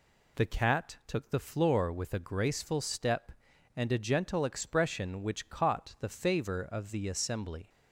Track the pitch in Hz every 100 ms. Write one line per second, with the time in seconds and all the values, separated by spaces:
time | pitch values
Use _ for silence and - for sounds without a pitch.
0 | _ _ _ - 113 - 117 147 - -
1 | - 123 - 139 - 143 165 120 87 87
2 | 90 101 87 98 120 147 - 156 - -
3 | 120 117 - - _ _ _ - 120 120
4 | 107 143 185 180 135 - - 160 165 -
5 | 92 95 104 107 - - 160 - - -
6 | 113 - 180 185 101 92 - 110 101 107
7 | 98 92 - 113 92 80 90 _ _